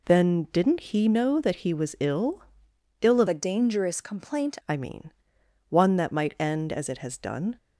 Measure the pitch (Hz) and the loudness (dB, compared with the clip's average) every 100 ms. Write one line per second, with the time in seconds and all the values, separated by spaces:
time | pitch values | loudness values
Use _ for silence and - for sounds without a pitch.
0 | - 175 180 175 156 170 196 339 - 208 | 4 4 6 2 0 0 2 0 -2 0
1 | 220 220 254 302 254 180 180 156 151 - | 2 2 0 0 -2 -2 -4 -2 -4 -2
2 | 143 143 254 392 - _ _ _ _ _ | -2 0 -2 -6 -16 _ _ _ _ _
3 | 226 247 190 160 185 202 247 208 185 170 | 2 4 2 0 -2 0 0 0 -2 -4
4 | - 208 - 294 285 - - 147 127 - | -10 -12 -6 -4 -4 -6 -6 -6 -6 -10
5 | 156 _ _ _ _ _ _ 160 190 185 | -16 _ _ _ _ _ _ 4 4 2
6 | 160 151 151 - 156 156 156 143 147 131 | 0 -2 -4 -2 -2 -2 -4 -6 -6 -8
7 | 127 - 98 117 196 247 _ | -10 -10 -8 -6 -6 -8 _